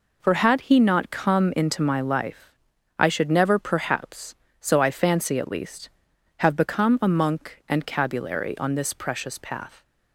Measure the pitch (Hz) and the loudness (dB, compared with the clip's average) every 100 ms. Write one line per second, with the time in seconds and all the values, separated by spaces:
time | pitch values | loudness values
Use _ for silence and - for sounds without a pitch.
0 | _ _ - 175 220 269 - 269 214 180 | _ _ 0 4 4 2 2 4 4 2
1 | - - - 190 185 160 156 - 147 135 | -2 -4 0 2 2 0 -2 0 -2 -2
2 | 135 135 117 - _ _ _ _ _ - | -2 -2 -4 -12 _ _ _ _ _ 2
3 | 160 - 151 165 185 202 - 165 - 147 | 2 4 2 4 4 2 0 -4 0 -4
4 | - - - - _ _ - 147 135 - | -4 -18 -18 -20 _ _ 0 2 2 2
5 | 175 170 - 131 - 87 - - - _ | 2 2 0 -4 -4 -8 -8 -14 -20 _
6 | _ _ _ _ 165 147 160 - 214 247 | _ _ _ _ 0 2 -2 0 2 2
7 | 208 165 156 156 - - - 147 - - | 2 2 2 -2 -8 -20 -4 -4 -2 -4
8 | 135 127 85 87 - - 135 139 143 - | -2 -4 -6 -6 -6 -6 -4 -4 -6 -6
9 | - 127 131 - - 131 - - _ _ | -8 -8 -10 -14 -12 -12 -12 -20 _ _
10 | _ | _